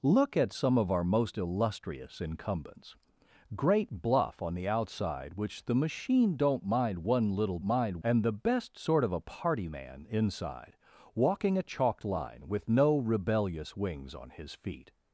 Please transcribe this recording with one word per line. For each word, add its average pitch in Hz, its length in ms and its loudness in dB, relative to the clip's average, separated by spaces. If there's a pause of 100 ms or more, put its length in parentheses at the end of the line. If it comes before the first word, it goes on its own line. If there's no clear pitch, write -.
Look 233 320 4
at 123 160 2
some 127 280 2
of 101 100 2
our 90 140 2
most 107 340 2
illustrious 90 840 -4
incumbents. 82 760 -6 (600)
Great 196 360 2
bluff 113 500 0
on 85 140 -2
the 90 120 -4
outside 85 680 -4
which 104 300 -6
the 117 100 0
machine 185 640 2
don't 139 280 2
mind 107 380 0
one 110 280 2
little 98 320 0
mind 107 400 0
and 117 200 4
the 113 80 2
best 151 460 -4
sort 160 260 2
of 98 80 0
a 85 80 0
party 120 480 -4
man 69 420 -12
inside; 92 680 -2 (400)
walking 190 420 2
a 180 40 0
chalked - 420 -2
line 82 440 -4
with 101 200 -2
no 143 300 4
rebellious 104 760 0
wings 73 380 -6
on 64 180 -14
his 73 220 -12
feet. 69 380 -10 (220)